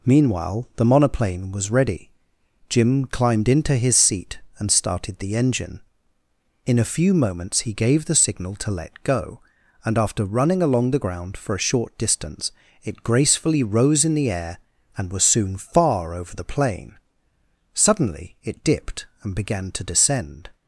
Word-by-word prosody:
Meanwhile 120 - +2
the 115 - +2
monoplane 115 -8 +2
was 100 +1 -4
ready. 120 - -1 0.6
Jim 125 +3 +2
climbed 120 -3 0
into 145 +3 +3
his 125 -1 +2
seat 105 -4 +4 0.2
and 105 -2 -4
started 90 -1 +1
the 100 +2 -6
engine. 125 0 -2 0.8
In 125 -2 +2
a 115 - -1
few 175 +5 +2
moments 95 - 0
he 115 -5 -7
gave 130 +10 +1
the 165 - -2
signal 100 -6 +3
to 105 - -6
let 90 -5 -10
go, - - -3 0.4
and 110 0 -2
after 110 0 -1
running 140 - 0
along 125 -5 +1
the 145 - +1
ground 90 -3 -8
for - - -6
a - - -1
short - - -2
distance, - - -2 0.3
it - - -11
gracefully 145 +4 +3
rose 135 +8 +3
in 160 -1 0
the 145 -4 0
air 85 -3 -7 0.4
and 95 -3 -7
was 95 -1 0
soon 95 -5 +4
far 105 - 0
over 90 -1 -11
the 90 - -11
plain. 130 0 -4 0.8
Suddenly - - +1
it - - -11
dipped - - -3 0.2
and 100 -3 -8
began 95 -2 -6
to - - -7
descend. 90 - +1
115 Hz, 160 wpm, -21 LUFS, 95-135 Hz, 0.8 s, seat